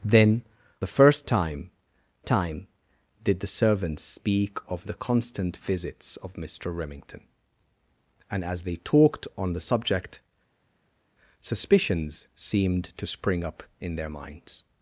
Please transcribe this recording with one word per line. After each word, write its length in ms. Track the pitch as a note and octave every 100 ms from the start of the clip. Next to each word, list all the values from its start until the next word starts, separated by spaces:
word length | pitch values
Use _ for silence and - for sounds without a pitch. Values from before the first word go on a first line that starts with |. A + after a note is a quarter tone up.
Then 400 | G#2 A2 G#2+ A2+ - _ _ _
the 80 | G2
first 400 | - C#3 - -
time 440 | A2 E2 C#2+ F2 _ _ _ _ _ -
time 420 | A#2 F2 D#2 F#2+ _ _ _ _ _
did 180 | G#2 F#2+
the 60 | G2+
servants 560 | - A2+ G#2 F2 D2+
speak 560 | - - G#2+ G2+ G2+ - -
of 180 | F2 -
the 80 |
constant 640 | - - A#2+ A2+ - F2+ -
visits 600 | - F#2 E2 - - -
of 200 | F#2 F2
Mister 340 | D#2+ - F#2
Remington; 540 | E2+ D2+ C#2+ - - _ _ _ _ _ _ _ _ _ _ _
and 140 | G2
as 180 | F2 F2
they 140 | F2+ E2+
talked 500 | - D3+ D#3 - - -
on 160 | F#2+
the 80 | E2+
subject, 600 | - A#2+ - F#2 - - _ _ _ _ _ _ _ _ _ _ _ _
suspicions 880 | - - - G3+ - E2+ D2+ - -
seemed 640 | - - G2+ F#2+ F2+ F2+ -
to 100 | G2+
spring 360 | - - F2+
up 220 | E2+ - - _
in 160 | F2 E2
their 120 | D#2
minds. 540 | D2+ C#2+ D#2 - - _ _